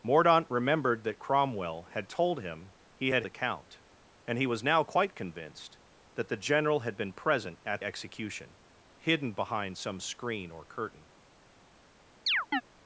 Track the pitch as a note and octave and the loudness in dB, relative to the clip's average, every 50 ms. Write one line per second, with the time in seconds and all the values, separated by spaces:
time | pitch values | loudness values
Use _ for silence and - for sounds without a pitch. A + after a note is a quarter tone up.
0 | - A2+ C3+ D#3+ E3+ E3+ E3 E3 D#3+ - B2+ B2 B2 C3+ D#3 D#3 C3 B2+ A#2 A2+ | 2 6 6 8 8 8 8 8 6 2 0 2 4 4 2 4 4 2 0 2
1 | A2 A2 G#2 - - - C#3 C#3 C#3 C3+ A#2 G2+ F2+ E2+ D#2+ E2 G2 - - A2 | 0 -4 -4 -4 -2 2 4 4 4 2 0 -2 -2 -4 -4 -6 -10 -6 -6 -6
2 | G2 - - - E3+ F3+ F3 C#3 G2+ F2 D#2+ D#2 F2 G2 - - - - - - | -6 -4 0 0 0 0 0 -2 -4 -8 -8 -10 -12 -18 -20 -20 -20 -20 -8 -2
3 | C3 C3 B2+ B2+ G#2+ F#2+ - - B2+ B2 G2+ D2 - - - - - - - - | 0 2 2 2 0 0 -6 -2 -2 -2 -2 -4 -8 -18 -20 -20 -20 -20 -20 -20
4 | - - - - - - A#2 B2 C3+ B2+ A#2 A2 A2+ C#3+ D#3+ D#3+ D3 - - E3+ | -20 -20 -20 -14 -6 -4 0 0 2 0 0 0 2 2 4 4 2 2 2 0
5 | G3+ - - - A2 F2+ D#2 E2+ D#2+ D2+ - - - - - - - - _ - | 0 0 -2 -8 -8 -8 -8 -10 -12 -12 -14 -16 -18 -18 -20 -20 -20 -20 _ -20
6 | _ - - - A2 - B2 G#2+ F#2+ - D3 D3+ D3+ D3+ D3+ C#3+ A#2 A#2+ G2+ G2 | _ -12 -6 -6 -4 -4 -4 -6 0 2 2 4 4 2 2 2 0 -4 -4 -4
7 | G#2+ G2 F2+ - - D#3+ D3+ B2 F#2+ F#2 E2 - - A2 G#2 G#2 G2+ G2+ - - | -6 -6 -6 -4 2 2 2 2 0 -6 -12 -8 -6 -4 -4 -4 -4 -6 -8 -8
8 | - F#2 - - A2 G#2 - - - - - - - - - - _ - - - | -12 -12 -8 -8 -8 -6 -8 -10 -12 -16 -20 -20 -20 -20 -20 -20 _ -20 -20 -6
9 | - D#3+ E3 D#3 C#3 A#2+ G2 - G2 - A#2+ G#2+ G2+ F#2+ F#2 - - A2+ G2 F#2 | 0 0 0 0 0 -6 -4 -4 -4 -2 -2 -4 -2 -4 -6 -6 -6 -6 -6 -6
10 | - - - - B2 A#2+ A2+ G#2 F2+ E2+ E2 E2 D#2 - - - A2 G2+ - - | -8 -10 -10 -8 -6 -6 -6 -6 -8 -10 -12 -14 -16 -12 -8 -8 -8 -8 -8 -16
11 | D#2+ - - - _ - - - - - - - - - - - - - _ _ | -20 -20 -20 -20 _ -20 -20 -20 -20 -20 -20 -20 -20 -20 -20 -20 -20 -20 _ _
12 | - - _ - - - C6+ C6+ - - G5 G5 - - - - - | -20 -20 _ -10 -4 -2 -2 -2 -2 -2 -4 -6 -6 -8 -20 -20 -20